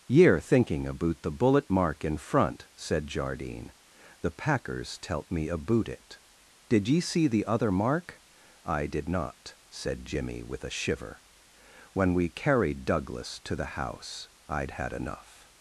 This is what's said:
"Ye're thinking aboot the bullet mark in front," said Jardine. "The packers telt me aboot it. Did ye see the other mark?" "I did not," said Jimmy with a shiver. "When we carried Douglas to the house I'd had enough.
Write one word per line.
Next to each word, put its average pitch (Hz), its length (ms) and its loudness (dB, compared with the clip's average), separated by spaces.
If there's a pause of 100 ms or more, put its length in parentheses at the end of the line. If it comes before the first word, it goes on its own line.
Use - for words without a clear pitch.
"Ye're 127 320 8
thinking 80 480 2
aboot 80 360 0
the 85 80 -2
bullet 127 380 2
mark 90 340 2
in 78 140 -2
front," 82 580 0
said 76 320 -2
Jardine. 67 640 -8 (480)
"The 90 100 0
packers 64 680 -4
telt - 320 -6
me 80 180 -2
aboot 87 400 0
it. - 300 -14 (500)
Did 104 200 4
ye 160 120 4
see 165 260 0
the 110 180 2
other 110 260 0
mark?" 120 500 0 (440)
"I 76 220 -2
did 76 220 -4
not," 85 460 -4 (140)
said 64 360 -6
Jimmy 60 380 -4
with 64 220 -10
a 65 60 -8
shiver. - 500 -6 (720)
"When 92 220 4
we 87 140 2
carried 80 560 0
Douglas 64 560 -2
to - 140 -6
the 76 220 -8
house - 520 -8 (200)
I'd 71 220 -4
had 62 220 -8
enough. - 560 -10 (120)